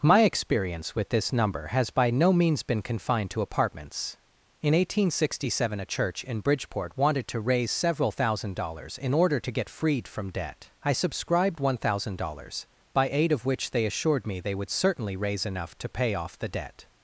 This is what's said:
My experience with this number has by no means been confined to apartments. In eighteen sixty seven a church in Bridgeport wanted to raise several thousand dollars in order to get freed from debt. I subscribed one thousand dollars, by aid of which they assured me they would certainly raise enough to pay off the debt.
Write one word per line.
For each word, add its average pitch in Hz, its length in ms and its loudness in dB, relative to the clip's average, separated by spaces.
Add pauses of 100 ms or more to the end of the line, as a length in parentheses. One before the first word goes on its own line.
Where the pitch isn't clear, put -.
My 185 200 8
experience 95 720 0
with 110 140 0
this 110 220 0
number 101 360 0
has 123 240 0
by 123 180 4
no 151 240 4
means 170 300 4
been 110 180 0
confined 113 500 -2
to 107 120 0
apartments. - 720 -4 (420)
In 147 140 2
eighteen 180 380 2
sixty - 340 0
seven 110 340 0
a 95 60 -4
church - 380 -2
in 117 160 -4
Bridgeport 104 580 -2
wanted 139 300 2
to 120 120 -4
raise 123 300 2
several 151 420 2
thousand 110 460 0
dollars 82 420 -8
in 131 140 -2
order 156 280 4
to - 120 -6
get 107 160 -2
freed 147 400 -2
from 98 240 -6
debt. 80 380 -8 (140)
I 143 100 2
subscribed 170 680 0
one 135 160 2
thousand 101 400 -2
dollars, 76 500 -8 (280)
by 135 160 2
aid 156 240 2
of 113 100 -2
which 131 280 -2
they 117 120 2
assured 135 420 0
me 95 140 -2
they 101 140 -2
would 98 160 -4
certainly 107 480 0
raise 101 260 -2
enough 92 360 -6
to 117 100 -6
pay 120 240 0
off 85 240 -6
the 113 100 -6
debt. - 380 -8 (180)